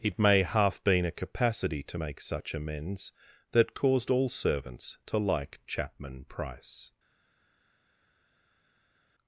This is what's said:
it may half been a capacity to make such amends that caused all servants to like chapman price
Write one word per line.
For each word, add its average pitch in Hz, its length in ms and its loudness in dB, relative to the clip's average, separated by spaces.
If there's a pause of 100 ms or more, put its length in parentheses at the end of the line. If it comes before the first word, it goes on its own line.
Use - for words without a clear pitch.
it 104 160 -2
may 101 240 6
half 101 440 2
been 90 200 4
a 85 60 0
capacity 90 720 -2
to - 140 -8
make 78 260 -4
such - 320 -6
amends 78 600 -6 (400)
that 117 200 4
caused 131 380 0
all 127 180 2
servants 71 760 -4
to - 120 -2
like 87 500 -2
chapman 69 560 -8
price - 720 -10 (2250)